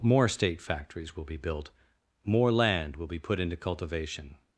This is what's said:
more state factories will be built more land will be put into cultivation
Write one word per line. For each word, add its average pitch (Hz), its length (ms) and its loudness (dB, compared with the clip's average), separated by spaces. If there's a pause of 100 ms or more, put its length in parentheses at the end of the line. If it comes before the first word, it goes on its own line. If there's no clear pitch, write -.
more 123 240 6
state 90 340 0
factories 80 540 -6
will 80 100 -8
be 80 120 -8
built 76 320 -6 (560)
more 117 260 4
land 92 460 2
will 82 120 -8
be 85 120 -6
put 92 220 -2
into 85 160 0
cultivation 80 840 -6 (180)